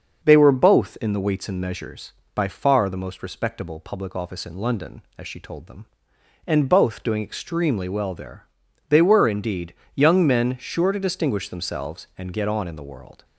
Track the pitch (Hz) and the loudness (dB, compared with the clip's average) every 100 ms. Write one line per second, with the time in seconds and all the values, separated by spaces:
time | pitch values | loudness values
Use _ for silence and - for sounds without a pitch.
0 | _ _ 156 151 147 131 180 170 98 - | _ _ 6 8 8 6 6 6 2 -6
1 | 107 101 98 98 - 92 92 92 67 69 | -4 -2 -2 -2 -4 -4 -4 -6 -10 -14
2 | - _ _ - 98 - 143 131 98 92 | -20 _ _ -4 -4 0 2 2 2 -2
3 | 92 - 92 - 113 - 85 80 - 95 | -6 -8 -12 -6 -6 -4 -10 -10 -10 -8
4 | 92 95 87 90 - 90 113 110 76 57 | -6 -6 -8 -10 -12 -6 -4 -4 -6 -16
5 | _ - - 87 - 78 76 - 107 _ | _ -16 -14 -14 -14 -14 -14 -18 -20 _
6 | _ _ _ _ - 151 135 185 131 - | _ _ _ _ -2 0 4 4 4 0
7 | - 107 104 - - 165 170 107 92 104 | -4 -4 -4 -10 -8 -2 0 -2 -2 -4
8 | 101 85 65 101 _ _ _ _ _ 151 | -4 -6 -12 -16 _ _ _ _ _ 4
9 | 175 214 127 104 107 92 85 _ _ - | 6 4 4 0 -2 -4 -6 _ _ 2
10 | 147 185 165 120 120 127 - - 185 196 | 4 4 4 2 0 -4 -6 -2 -2 -2
11 | 185 - 156 101 - 90 - 76 69 85 | -6 -2 -2 -2 -4 -8 -6 -6 -8 -10
12 | - - 92 101 104 107 90 78 71 65 | -18 -12 -8 -4 -2 -2 -4 -8 -12 -14
13 | 62 - _ | -16 -20 _